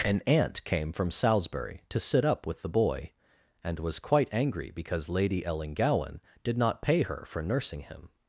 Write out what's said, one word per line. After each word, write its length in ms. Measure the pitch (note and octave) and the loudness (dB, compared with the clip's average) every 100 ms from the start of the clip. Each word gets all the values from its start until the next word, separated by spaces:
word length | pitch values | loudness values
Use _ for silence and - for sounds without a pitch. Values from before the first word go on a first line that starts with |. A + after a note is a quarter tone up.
An 180 | G#2 G2+ | 2 0
aunt 380 | - D#3 F2 - | 4 4 4 -4
came 280 | - E2+ D#2 | -2 -2 0
from 200 | - F2 | -2 0
Salisbury 720 | - A#2 A2 E2+ C2+ A#1 - _ | 2 4 2 0 -6 -8 -12 _
to 100 | - | -2
sit 240 | - C3 | 2 4
up 220 | D3 B2 G2 | 4 0 -4
with 160 | E2 | -6
the 80 | E2 | -2
boy, 420 | A2 G2+ C2+ D2+ _ _ _ _ _ | 2 2 0 -8 _ _ _ _ _
and 160 | F2 D#2+ | -6 -4
was 200 | D#2+ D#2 | -4 -4
quite 300 | - D3 C3+ | 4 4 4
angry 380 | G#2+ C#3+ F#2+ A#1+ | 0 0 -2 -8
because 400 | - - E2+ D2+ | -10 -4 -4 -2
Lady 320 | F2 G2 F#2 | 0 2 0
Ellangowan 800 | E2+ D#2+ D2+ D2+ B2+ A2+ C#2+ D2+ _ _ | -2 -4 -4 0 2 2 -2 -10 _ _
did 160 | - A#2+ | -4 2
not 240 | A#2 - | 0 0
pay 200 | - E3 | 0 2
her 220 | G2+ - - | 2 -4 -6
for 160 | E2 | -6
nursing 400 | D#2+ C3+ - D2 | 0 -2 -2 -8
him." 280 | C#2 D2+ D2+ _ | -12 -16 -18 _